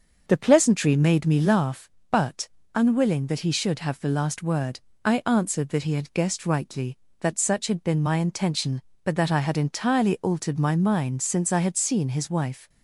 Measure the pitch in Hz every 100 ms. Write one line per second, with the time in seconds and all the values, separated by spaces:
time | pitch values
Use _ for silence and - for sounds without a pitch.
0 | _ _ - 175 - 302 254 196 156 143
1 | 156 165 160 151 165 214 135 131 - -
2 | _ 233 135 - - - - 220 233 240
3 | 247 151 139 151 170 151 202 156 156 139
4 | 147 143 151 - 170 160 131 127 - -
5 | 214 240 - 233 180 - 143 151 156 147
6 | 147 - 180 - 175 151 - 135 127 135
7 | - _ 170 - - 202 - 185 - 156
8 | 151 160 170 - 185 151 139 131 - -
9 | - 165 165 156 139 151 147 - 240 262
10 | 214 - 185 170 - 147 147 160 202 202
11 | 127 131 - 180 175 180 185 - - 233
12 | 131 139 143 170 135 131 - _